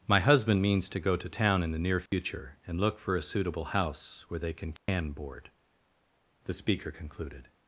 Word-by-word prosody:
"My 100 -1 +7
husband 110 -7 +6
means 100 -2 +3
to - - -3
go 95 -2 +2
to 90 - -7
town 105 -4 +3
in 80 -2 -2
the 80 - -4
near 90 +2 +1
future 90 0 -4
and 85 +1 -4
look 105 +1 +2
for 95 -3 -1
a 90 - 0
suitable 85 0 -2
house - - -2
where 85 - -5
they 85 -1 -4
can 80 0 -9
can 80 -1 -3
board," 70 -4 -12 0.9
the - - -4
speaker - - -1
concluded. 75 -5 -12
90 Hz, 195 wpm, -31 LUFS, 80-100 Hz, 0.9 s, My